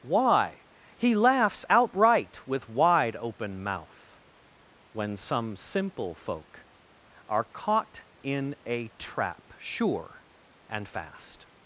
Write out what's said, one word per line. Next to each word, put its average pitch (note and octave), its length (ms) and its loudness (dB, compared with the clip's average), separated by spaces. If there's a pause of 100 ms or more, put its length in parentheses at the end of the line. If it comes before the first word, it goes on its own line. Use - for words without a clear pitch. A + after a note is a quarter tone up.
Why! D#3 600 2 (340)
he A#3 180 4
laughs A#3 540 2
outright G#3+ 760 4
with C3 220 -4
wide C3+ 480 4
open G#2 460 -8
mouth - 560 -8 (720)
when G#2 240 -4
some A2+ 400 -4
simple C3 600 -6
folk - 520 -10 (640)
are G#2+ 160 0
caught - 640 -4 (180)
in C#3 320 -4 (100)
a A#2+ 240 -6 (100)
trap, - 600 -6
sure - 680 -4 (440)
and G#2 200 -6
fast. - 580 -12 (180)